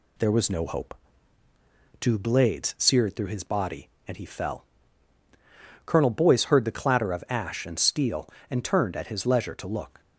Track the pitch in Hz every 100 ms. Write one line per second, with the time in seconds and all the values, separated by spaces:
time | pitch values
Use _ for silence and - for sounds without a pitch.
0 | _ _ 110 113 - 87 82 69 - -
1 | _ _ _ _ _ _ _ _ _ _
2 | 123 110 110 127 120 73 - - - 127
3 | 107 - 95 104 - 104 92 71 - _
4 | - 87 82 - 78 65 _ _ _ _
5 | _ _ _ _ _ - - - - 165
6 | 139 107 170 127 - 143 110 - 139 123
7 | 104 87 - 123 87 - 82 82 - -
8 | 131 78 - - - 123 - 190 107 80
9 | - 104 120 127 87 - 95 107 - _
10 | _